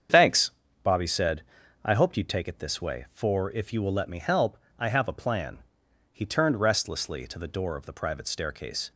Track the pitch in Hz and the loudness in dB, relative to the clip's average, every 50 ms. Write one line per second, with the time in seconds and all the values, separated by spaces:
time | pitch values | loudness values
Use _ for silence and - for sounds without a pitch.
0 | _ - - 170 170 101 - - - - _ _ _ _ _ _ _ 101 92 90 | _ 6 8 8 8 8 6 2 0 0 _ _ _ _ _ _ _ 2 2 2
1 | 87 85 - - 92 82 80 78 - _ - - - - _ _ - 107 104 107 | 2 -2 0 0 0 0 0 -2 -8 _ -20 -20 -20 -20 _ _ 0 2 4 4
2 | 170 180 - 113 98 - - 95 85 - 85 _ - 78 - - 90 80 67 62 | 4 2 2 -4 -4 -2 -4 -4 -4 -6 -8 _ -8 -8 -6 -4 -4 -6 -6 -6
3 | 67 - _ - - 107 98 95 92 98 - 113 101 - 113 110 101 98 98 101 | -10 -16 _ -4 -2 0 0 0 -2 -2 -4 -6 -6 -4 -4 -2 -2 0 0 -2
4 | 92 - 87 82 - - 180 185 123 104 - _ _ _ _ - 117 113 117 139 | -4 -4 -8 -8 -2 0 2 2 2 0 -2 _ _ _ _ -6 -4 -2 0 0
5 | 127 - 78 - - 123 117 98 80 62 - - - _ _ _ _ _ _ _ | -2 -2 -6 -4 -4 -2 -2 -2 -4 -6 -10 -14 -20 _ _ _ _ _ _ _
6 | _ _ _ - 107 101 - 156 160 156 131 101 104 110 107 - - - 80 - | _ _ _ -8 -8 -2 2 2 4 4 4 4 4 4 4 2 0 -4 -6 -6
7 | - - 80 69 64 - - 85 85 78 - 95 92 87 78 71 69 - 73 - | -6 -6 -6 -8 -8 -10 -10 -10 -10 -6 -4 -4 -2 -2 -4 -6 -8 -12 -8 -6
8 | - 80 78 71 - - - - 82 76 - - 87 58 - - - - _ | -4 -4 -4 -4 -6 -8 -6 -4 -4 -6 -6 -8 -12 -8 -6 -8 -8 -8 _